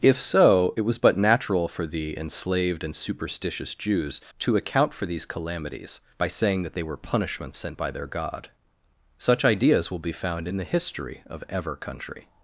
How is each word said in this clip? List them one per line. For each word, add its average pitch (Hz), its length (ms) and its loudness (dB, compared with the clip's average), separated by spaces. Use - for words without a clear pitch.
If 131 180 6
so, 98 580 6
it 113 40 -2
was 110 160 0
but 110 220 4
natural 101 500 4
for 85 200 -4
the 78 300 -4
enslaved 87 680 0
and 78 120 -6
superstitious - 760 -6
Jews 87 480 0
to 113 160 0
account 139 380 0
for 95 140 -6
these 85 180 -2
calamities 82 760 -8
by 87 80 0
saying 95 340 0
that 82 120 -6
they 85 100 -4
were 78 140 -6
punishments - 600 -4
sent 78 220 -6
by 76 140 -2
their 71 160 -8
God. 80 420 -6
Such - 280 2
ideas 113 460 4
will 90 80 -4
be 85 120 -4
found 85 380 -4
in 98 80 -4
the 90 80 -4
history 69 600 -4
of 76 220 -10
ever 82 280 -4
country. - 500 -10